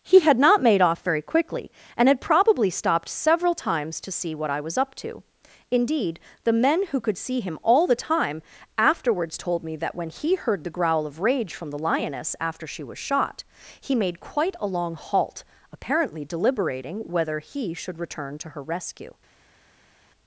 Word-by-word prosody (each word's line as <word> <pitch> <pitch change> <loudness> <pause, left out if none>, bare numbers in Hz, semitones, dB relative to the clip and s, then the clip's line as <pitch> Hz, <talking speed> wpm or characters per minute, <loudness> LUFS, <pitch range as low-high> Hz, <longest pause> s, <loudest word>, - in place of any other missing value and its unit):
He 375 0 +9
had 290 -6 +5
not 390 +7 +7
made 210 -6 +6
off 170 -2 +4
very 165 -4 +1
quickly, 325 - -2 0.2
and 240 - +5
had 275 -1 +5
probably 335 - +5
stopped 165 -1 0
several 345 +2 +3
times 160 - -3
to 195 - -10
see 170 -3 -3
what 155 -1 -4
I 140 +1 -1
was 160 +3 -6
up 270 +1 0
to; - - -10 0.5
indeed 245 - 0 0.2
the 230 - +3
men, 285 - +3
who 275 -5 -1
could 205 -4 -2
see 255 0 -2
him 175 -9 -6
all 255 +9 +5
the 245 - +4
time, 240 - -1 0.4
afterwards 220 - +2
told 175 -2 -3
me 160 0 -6
that - - -4
when 170 -2 -5
he 320 - 0
heard 210 - -2
the 175 - -5
growl 160 -3 0
of 150 +3 -14
rage 225 - 0
from 155 -4 -9
the 145 - -6
lioness 155 -2 -2
after 165 -1 -5
she 150 - -8
was 125 - -12
shot, 275 0 -1 0.4
he 270 - -1
made 185 -6 -1
quite 325 - -2
a 205 - -2
long 175 -3 -3
halt, - - -2 0.3
apparently 280 - -2
deliberating 165 - -2
whether 165 -6 -2
he 205 - -6
should 175 0 -8
return 150 -4 -7
to 160 +1 -10
her 145 -1 -10
rescue. 165 +5 -7
180 Hz, 185 wpm, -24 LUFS, 160-270 Hz, 0.5 s, He